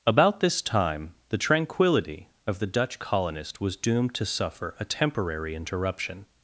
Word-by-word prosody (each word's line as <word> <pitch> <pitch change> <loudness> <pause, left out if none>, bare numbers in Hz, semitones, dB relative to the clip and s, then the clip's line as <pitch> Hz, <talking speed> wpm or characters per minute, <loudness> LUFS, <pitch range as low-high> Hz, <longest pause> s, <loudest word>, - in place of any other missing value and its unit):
About 195 - +7
this 180 -1 +3
time 85 -6 0 0.2
the - - 0
tranquillity 155 - +2 0.2
of 105 -4 -1
the 105 - -2
Dutch 120 +6 -1
colonist 80 -4 -3
was 100 -2 -1
doomed 120 +4 +1
to 110 - -1
suffer 95 - -3
a - - -4
temporary 85 - -1
interruption. 95 +3 -4
100 Hz, 150 wpm, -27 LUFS, 85-125 Hz, 0.2 s, About